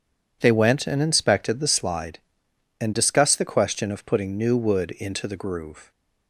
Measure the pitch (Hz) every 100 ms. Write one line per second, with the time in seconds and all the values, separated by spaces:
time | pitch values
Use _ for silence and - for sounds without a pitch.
0 | _ _ _ _ 123 110 110 131 - 139
1 | 156 151 - 101 - 117 151 - 92 85
2 | 82 - _ _ _ _ _ _ 113 107
3 | - 139 143 - - - 101 - 104 101
4 | - 110 95 101 113 123 110 95 85 -
5 | 101 92 101 98 101 87 78 76 - _
6 | _ _